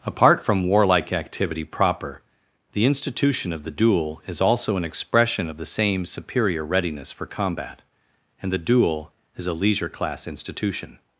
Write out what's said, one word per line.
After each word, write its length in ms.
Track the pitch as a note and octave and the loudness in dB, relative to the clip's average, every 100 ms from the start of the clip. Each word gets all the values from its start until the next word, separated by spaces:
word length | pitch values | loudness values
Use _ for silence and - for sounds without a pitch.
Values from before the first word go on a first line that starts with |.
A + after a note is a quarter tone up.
Apart 400 | - - B2+ E3+ | -8 4 6 6
from 240 | - G2 F2+ | 2 2 4
warlike 460 | G2+ G2 F2+ E2+ | 4 6 4 2
activity 500 | F2 D#2+ - F#2 D#2+ | -4 -4 -4 -4 -4
proper, 600 | D2+ - F#2+ F2+ C#2+ C#2 _ _ _ _ _ | -8 2 2 2 -8 -12 _ _ _ _ _
the 120 | G#2 | 0
institution 680 | A#2+ C#3+ - A#2+ C#3 C3 F2+ | 0 0 -4 0 0 0 -4
of 100 | E2 | -6
the 60 | D2+ | -8
duel 500 | D2+ A2+ F#2 D#2 D#2 | 2 4 4 0 -6
is 160 | - F2 | -10 0
also 340 | F#2+ A#2+ - | 2 2 0
an 80 | F#2+ | -2
expression 680 | E2+ - - A#2 A#2 - E2 | -2 -6 0 2 2 0 -6
of 100 | D#2 | -6
the 80 | |
same 400 | D#2 - G#2 F#2+ | -6 -2 0 0
superior 600 | F2 - - B2+ G#2+ E2 | -4 -8 -4 0 0 -2
readiness 460 | D#2 F#2 F2 D2 C2+ | -2 -2 -2 -6 -12
for 160 | - E2 | -12 -10
combat; 540 | - G2 D#2 C2+ - _ _ _ _ _ _ | -4 -4 -4 -8 -14 _ _ _ _ _ _
and 120 | F#2+ | -4
the 40 | F#2 | -2
duel 540 | E2 B2 F2+ D#2 D#2 _ _ - | 2 4 4 0 -8 _ _ -8
is 100 | F2 | -6
a 80 | |
leisure 340 | E2 G#2 G2+ E2+ | 0 0 0 -4
class 400 | - E2 D2+ - | -4 -4 -4 -10
institution. 680 | D2+ - D#2 G#2 - C#2 - _ | -10 -10 -4 -4 -4 -12 -18 _